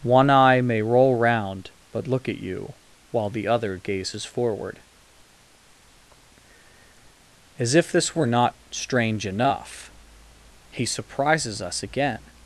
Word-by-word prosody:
One 130 +3 +6
eye 130 -2 +7
may 115 -3 0
roll 125 +4 +5
round 110 -5 0 0.2
but - - -6
look 130 +1 -2
at - - -6
you, 90 +1 -10 0.4
while 105 -3 -2
the 105 -1 -6
other 115 -5 -1
gazes 100 +1 -5
forward. 120 -5 -5 2.8
As 120 +4 +1
if 170 0 +4
this 165 -2 +1
were 160 - +1
not 120 +1 +2 0.2
strange 110 -5 -1
enough, 95 0 -3 0.8
he - - -4
surprises 140 -8 -1
us 90 -2 -5
again. - - -3
120 Hz, 120 wpm, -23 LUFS, 105-130 Hz, 2.8 s, eye